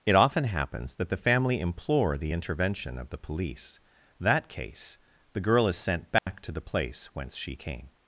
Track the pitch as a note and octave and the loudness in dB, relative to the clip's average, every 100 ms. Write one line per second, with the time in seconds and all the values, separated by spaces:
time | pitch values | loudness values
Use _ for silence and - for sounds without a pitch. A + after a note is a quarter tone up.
0 | - F#2+ C3 F3 C3 F2 C2+ - B1 - | 8 8 8 4 0 0 -2 -4 -8 -4
1 | F2+ F#2+ A#2+ B2 B2+ A#2+ F2 E2+ - D3+ | -4 0 2 4 2 2 0 -2 0 2
2 | F#2+ C#2+ D#2 E2+ - D#2 F#2 G2+ - B1+ | 2 0 -2 -2 -4 0 0 -2 -6 -10
3 | B1 C#2+ - D#2 F2+ - - - _ _ | -10 -12 -8 -6 -6 -6 -12 -14 _ _
4 | _ _ F#2 D3 - - A1 - - - | _ _ 0 0 -2 -12 -10 -10 -10 -12
5 | _ _ _ G#2 F#2+ A#2+ A2 F2+ - E2+ | _ _ _ -4 2 4 4 0 -2 -2
6 | - A2 - - - D#2 - F#2+ B1+ - | 0 0 0 -10 -10 -10 -4 -2 -2 -6
7 | - - C2 - - C2 - B1 C2 _ | -10 -10 -10 -10 -10 -10 -10 -10 -14 _